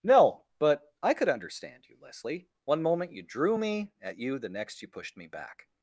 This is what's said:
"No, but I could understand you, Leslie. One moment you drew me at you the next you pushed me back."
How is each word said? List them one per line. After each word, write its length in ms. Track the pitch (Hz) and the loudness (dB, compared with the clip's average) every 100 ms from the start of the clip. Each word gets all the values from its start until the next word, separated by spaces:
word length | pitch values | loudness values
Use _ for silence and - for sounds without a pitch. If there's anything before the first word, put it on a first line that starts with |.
"No, 420 | 202 262 143 - _ _ | 8 8 8 4 _ _
but 220 | 151 147 - _ | 2 2 -2 _
I 120 | 208 | -2
could 140 | 320 - | 0 0
understand 600 | 123 85 - - 123 _ | -2 -6 -14 -16 -18 _
you, 80 | _ | _
Leslie. 480 | 131 - 117 170 _ _ | -20 -12 -10 -10 _ _
One 180 | - 156 | -2 0
moment 280 | 160 170 175 | 2 0 -4
you 120 | 95 | -12
drew 340 | 87 117 170 | -12 -2 0
me 360 | 220 214 214 208 _ | 0 -2 -4 -6 _
at 160 | 95 95 | -12 -6
you 220 | 123 135 | -6 -6
the 100 | 110 | -6
next 320 | 98 107 - | -8 -10 -12
you 80 | - | -16
pushed 260 | 92 90 | -14 -14
me 120 | - 82 | -16 -16
back." 420 | 80 65 - _ _ | -14 -14 -18 _ _